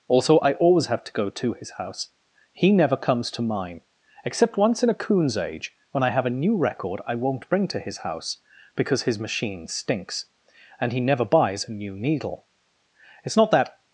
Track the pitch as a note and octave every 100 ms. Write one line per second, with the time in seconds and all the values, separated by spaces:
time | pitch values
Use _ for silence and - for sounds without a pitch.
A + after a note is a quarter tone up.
0 | - B2+ B2+ D#3 C#3+ - E3+ F3+ - A#2
1 | - A#2 G2+ - B2 - - - F#2+ -
2 | - _ _ _ _ - F3+ G3+ C#3+ C3
3 | - A#2+ A#2 - A2+ G#2 F2+ E2+ _ _
4 | _ - - - A#3 - G#3+ A#3+ A#3+ G3+
5 | - G3+ D3 G#2 E2 D#2+ - _ _ C#3
6 | B2+ C3 B2 B2+ F3 A3 A#2+ - F#2 G2
7 | - A#2+ C3 C3 - F#3+ F#3+ G#2 - -
8 | F2+ E2 - - _ - _ - C3 C3
9 | - G#2 G#2+ - A2+ F#2 E2 - - A2
10 | F2+ - - _ _ _ - - A#2+ B2
11 | B2 C3+ A2 D#3+ A2+ G2+ - G#2 G#2 G2
12 | B2 D#3 G2 D#2 _ _ _ _ _ _
13 | - - - A3 G#3+ D3 B2+ _ _